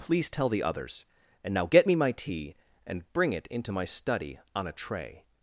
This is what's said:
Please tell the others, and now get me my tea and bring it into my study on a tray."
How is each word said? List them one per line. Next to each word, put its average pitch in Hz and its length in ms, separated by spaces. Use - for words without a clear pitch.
Please 170 300
tell 135 180
the 107 140
others, 71 420
and 98 100
now 90 140
get 170 240
me 185 100
my 143 160
tea 80 420
and 90 280
bring 170 180
it 82 140
into 120 260
my 95 140
study 92 560
on 98 140
a 80 60
tray." - 520